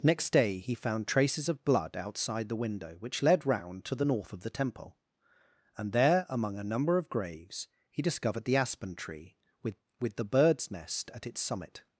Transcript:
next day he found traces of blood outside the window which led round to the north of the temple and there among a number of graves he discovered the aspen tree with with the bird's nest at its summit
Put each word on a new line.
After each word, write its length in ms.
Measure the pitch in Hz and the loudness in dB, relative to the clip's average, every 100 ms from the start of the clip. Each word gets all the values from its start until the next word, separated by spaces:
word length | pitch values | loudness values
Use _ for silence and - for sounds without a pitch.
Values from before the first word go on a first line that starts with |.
next 280 | 147 - - | 4 2 4
day 260 | 156 110 92 | 4 4 0
he 160 | 92 | -4
found 340 | 120 120 110 107 | -4 -2 -2 2
traces 400 | 139 139 - 147 | 4 4 2 -4
of 160 | 151 | -2
blood 320 | - 120 80 | 2 2 2
outside 540 | 92 95 - - 113 107 | -6 -6 -4 -4 -4 -4
the 60 | |
window 400 | 113 117 101 80 | -2 -2 -4 -8
which 260 | 85 113 - | -10 -8 0
led 240 | 143 180 | 4 4
round 400 | 135 107 87 92 | 4 0 -2 -10
to 100 | - | -6
the 100 | 123 | 0
north 280 | 143 120 90 | 2 0 -2
of 80 | 90 | -8
the 100 | 113 | -8
temple 460 | - 131 - 85 _ _ _ _ _ _ _ _ - | -2 -4 -4 -16 _ _ _ _ _ _ _ _ -8
and 160 | 107 | 0
there 340 | 117 139 180 180 | 4 6 4 2
among 280 | 127 107 101 | -2 -2 -4
a 120 | 104 | -2
number 280 | 117 151 180 | 0 2 0
of 120 | 165 | 0
graves 580 | 117 92 80 90 - - _ _ | -2 -2 -8 -12 -12 -12 _ _
he 140 | - | -4
discovered 420 | 156 - 113 110 110 | -2 0 -2 -2 2
the 120 | 135 | 2
aspen 360 | 127 - 98 | 2 -4 -8
tree 440 | 85 - 78 87 _ _ _ | -8 -10 -10 -14 _ _ _
with 100 | 113 98 _ _ | -8 -8 _ _
with 160 | 117 - | -4 -4
the 140 | 104 | 2
bird's 400 | 131 160 151 - | 6 6 4 -2
nest 400 | 92 80 - - | -8 -6 -8 -8
at 120 | 107 120 | -10 -10
its 140 | - | -6
summit 440 | - 110 82 - _ | -4 -4 -6 -14 _